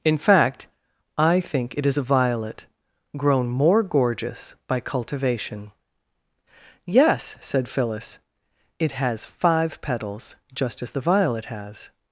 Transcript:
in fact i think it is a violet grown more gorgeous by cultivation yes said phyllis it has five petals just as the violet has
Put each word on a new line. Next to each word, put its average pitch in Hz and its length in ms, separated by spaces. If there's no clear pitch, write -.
in 156 140
fact 147 500
i 165 220
think 127 360
it 139 100
is 139 140
a 139 40
violet 120 640
grown 139 320
more 151 340
gorgeous 120 720
by 127 120
cultivation 120 920
yes 202 540
said 127 280
phyllis 113 520
it 156 140
has 123 340
five 165 560
petals 110 540
just 123 300
as - 80
the 135 80
violet 147 460
has 104 440